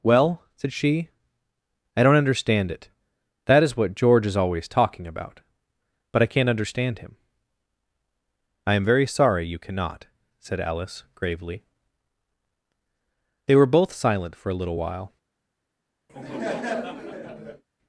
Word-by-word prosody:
"Well," 140 +9 +4
said 140 -2 -6
she, 155 +4 -1 0.9
"I 120 - +4
don't 135 +3 +8
understand 115 - +2
it; - - -13 0.6
that 135 +4 +7
is 145 -6 0
what 95 -5 -1
George 120 -1 +5
is 100 -1 -3
always 90 -3 -1
talking 90 - 0
about; 80 -1 -13 0.7
but 115 - +4
I - - +3
can't 130 0 +1
understand 120 +1 -3
him." - - -20 1.5
"I 100 - +2
am 100 -1 +1
very 125 +5 +4
sorry 120 - +2
you 85 0 -9
cannot," 90 -5 -8 0.3
said - - -8
Alice, 85 +3 -7
gravely. 85 -1 -7 1.8
They 135 - +5
were 140 0 +8
both 165 +8 +3
silent 95 -8 -2
for - - -9
a 95 - -4
little 90 -2 -6
while. 90 +3 -7
110 Hz, 125 wpm, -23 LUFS, 90-135 Hz, 1.8 s, don't